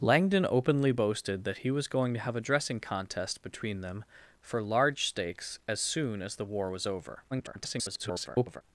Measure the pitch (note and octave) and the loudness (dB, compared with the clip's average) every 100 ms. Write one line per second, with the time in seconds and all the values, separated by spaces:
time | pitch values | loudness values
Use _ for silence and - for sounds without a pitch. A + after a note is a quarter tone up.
0 | A2 D3 F#3+ F#3+ F3+ B2 B2+ C#3+ C#3 A#2+ | 8 6 6 4 4 4 4 4 4 4
1 | G#2+ G#2+ - G2 G2 F#2+ B2+ C#3 C#3 C3+ | 2 2 -2 -2 -4 -2 -2 -2 0 0
2 | B2+ A#2 B2+ A#2 A2+ C#3+ - A2+ - G2 | 0 0 -2 -4 0 0 0 -6 -4 -4
3 | F#2+ - F#2 - - - A2 G2 F#2 G2 | -4 -6 -4 -6 -10 -6 -6 -4 -6 -8
4 | - - - _ - A#2+ G#2 A2+ C#3+ C#3 | -12 -20 -20 _ -6 -4 2 4 4 2
5 | - - F2 - - - - G#2+ - D#3+ | -4 -2 -4 -6 -12 -10 -4 -2 -2 0
6 | C#3 G#2 F#2+ - G2+ G#2 F#2+ F#2 G#2 F#2+ | -2 -2 -6 -6 -4 -2 -2 -2 -2 -4
7 | - - _ C3 - - - B2 G2+ - | -6 -14 _ -6 -6 -10 -6 -6 -6 -6
8 | - F2 - - B2 - _ | -6 -4 0 0 0 -4 _